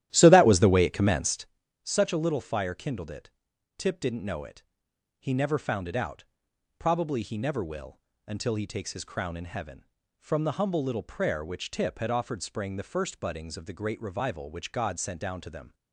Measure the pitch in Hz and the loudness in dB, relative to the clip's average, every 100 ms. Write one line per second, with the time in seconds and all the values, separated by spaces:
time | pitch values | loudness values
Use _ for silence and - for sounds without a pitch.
0 | _ - 170 180 113 92 98 92 85 - | _ 10 12 12 10 8 8 6 4 2
1 | 101 82 - - - _ _ _ - - | 2 2 -2 -6 -10 _ _ _ -4 0
2 | 202 170 165 143 - 107 95 87 156 117 | 0 0 -2 -4 -4 -2 -2 -4 -8 -8
3 | 80 69 - _ _ _ _ - 196 180 | -10 -12 -16 _ _ _ _ -4 -4 -2
4 | 127 117 98 80 64 - _ _ _ _ | -4 -4 -6 -6 -8 -16 _ _ _ _
5 | _ _ - 131 143 147 - 107 87 120 | _ _ -2 0 0 -2 -2 -4 -4 -4
6 | 87 67 - _ _ _ _ _ 165 170 | -6 -10 -20 _ _ _ _ _ 0 0
7 | 156 131 101 107 135 139 82 76 65 - | 0 -4 -4 -4 -4 -4 -6 -8 -12 -18
8 | _ _ - 104 123 107 101 101 92 92 | _ _ -10 -4 -2 -2 -4 -8 -8 -12
9 | - - 92 85 87 101 76 65 _ _ | -8 -6 -6 -6 -8 -10 -10 -16 _ _
10 | _ _ - 151 156 135 202 170 131 110 | _ _ -4 -2 0 -2 -2 0 -2 -4
11 | - - 180 78 78 90 - - 107 - | -6 -4 -2 -2 -6 -8 -8 -4 -4 -4
12 | 110 120 - 107 - - 98 98 - 180 | -4 -2 -4 -8 -8 -6 -6 -6 -6 -6
13 | 190 - 95 80 80 90 87 87 107 113 | -6 -6 -8 -6 -10 -10 -12 -6 -6 -4
14 | 110 90 131 85 71 85 - 127 110 90 | -6 -4 -4 -4 -10 -10 -8 -4 -4 -4
15 | - 85 98 92 - 78 62 _ _ | -8 -6 -8 -8 -10 -14 -16 _ _